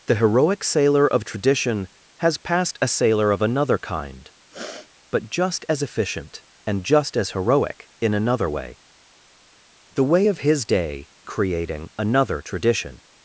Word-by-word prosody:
The - - +4
heroic 125 - +3
sailor 145 -1 +4
of 125 -5 +1
tradition 115 -3 0 0.3
has 165 -3 +1
passed 175 +1 -1
a - - +3
sailor 110 -3 +3
of 100 - 0
another 130 +6 +2
kind, 65 -2 -9 0.8
but 110 - -2
just 180 +9 -2
as 155 -2 0
efficient 140 - -5 0.2
and 100 -3 -3
just 150 +4 +2
as 95 - -1
heroic 95 -1 0
in 110 -2 +1
another 115 +4 0
way 65 -5 -8 1.2
the 135 - +3
way 175 +9 +4
of 200 -5 +1
his 145 -4 +2
day 75 -9 -2
creating 85 -5 -4
another 120 +6 +1
tradition. 105 - -2
115 Hz, 140 wpm, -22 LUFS, 100-145 Hz, 1.2 s, The